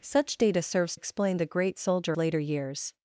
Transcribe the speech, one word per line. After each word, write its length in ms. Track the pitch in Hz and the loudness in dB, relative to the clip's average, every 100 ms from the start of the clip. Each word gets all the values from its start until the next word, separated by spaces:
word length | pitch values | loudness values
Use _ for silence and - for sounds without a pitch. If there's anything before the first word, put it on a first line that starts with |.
Such 340 | - 277 285 - | 0 0 0 2
data 260 | 220 180 | 2 2
serves 340 | 160 185 170 | 0 0 0
explain 420 | - - - 196 180 | -4 -8 -2 0 0
the 100 | 160 | 0
great 320 | 175 185 - | 0 0 0
soldier 400 | - 185 170 156 | 0 0 0 0
later 240 | 165 160 | 2 0
years. 540 | 147 147 135 139 - _ _ | 0 -2 -4 -8 -12 _ _